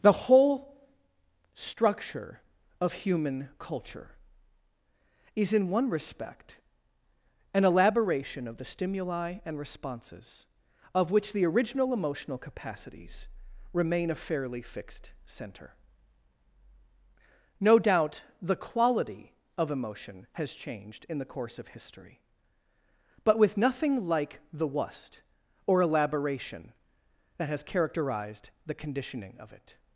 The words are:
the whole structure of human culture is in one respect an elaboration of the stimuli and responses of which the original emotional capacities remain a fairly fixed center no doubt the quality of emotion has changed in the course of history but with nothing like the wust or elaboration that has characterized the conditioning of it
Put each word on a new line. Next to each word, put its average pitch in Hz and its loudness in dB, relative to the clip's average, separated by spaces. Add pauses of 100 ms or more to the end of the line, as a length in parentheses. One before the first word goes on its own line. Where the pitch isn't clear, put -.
the 196 6
whole 269 6 (640)
structure - -2 (380)
of 175 2
human 147 0 (100)
culture - -10 (1160)
is 214 2
in 202 2
one 233 2
respect - -8 (960)
an 196 4
elaboration 185 4
of 117 -8
the 131 -8
stimuli 180 -4
and 156 -6
responses - -10 (480)
of 180 4
which 202 4
the 196 4
original 254 2
emotional 151 -2
capacities - -12 (460)
remain 170 0
a 160 -2
fairly 127 -4
fixed - -14 (160)
center - -14 (1800)
no 220 8
doubt 175 2 (180)
the 175 0
quality 226 -2 (220)
of 160 0
emotion 107 -6
has 147 -6
changed 107 -12
in 156 -4
the 135 -6
course 120 -8
of 117 -14
history - -18 (1000)
but 220 6
with 214 6
nothing 254 2
like 156 0 (120)
the 156 -2
wust - -4 (460)
or 185 6
elaboration 147 0 (640)
that 151 -2
has 151 -4
characterized 135 -2 (160)
the - -6
conditioning 127 -8
of 110 -16
it - -20 (180)